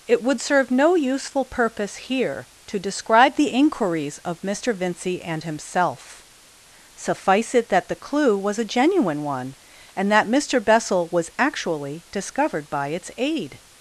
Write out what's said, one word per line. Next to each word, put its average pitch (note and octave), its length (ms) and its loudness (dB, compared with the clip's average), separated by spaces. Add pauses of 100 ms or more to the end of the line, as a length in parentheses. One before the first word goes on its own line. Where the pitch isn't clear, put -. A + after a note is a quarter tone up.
It A#3 160 2
would B3 180 0
serve C4+ 320 2
no C#4+ 240 4
useful C4+ 480 -2
purpose A3+ 540 -4
here G3 500 -4 (200)
to G#3 120 -6
describe A3 560 4
the D4 160 2
inquiries F3+ 680 0
of F3 220 -8
Mister G3+ 300 -4
Vincey F3+ 500 -4
and D#3+ 220 -6
himself; D#3 880 -4 (680)
suffice G3 600 0
it A#3 140 2
that F#3 200 2
the F3 60 -4
clue C#4 420 0
was G3+ 220 -2
a A3 120 -4
genuine B3 520 2
one, C3+ 320 -6 (400)
and G3 160 0
that G#3+ 180 4
Mister C4 320 2
Bessel G3+ 500 2
was E3+ 280 0
actually E3 720 -4
discovered G3 580 -4
by C#3+ 200 -4
its E3+ 280 -8
aid. B3+ 420 -4 (220)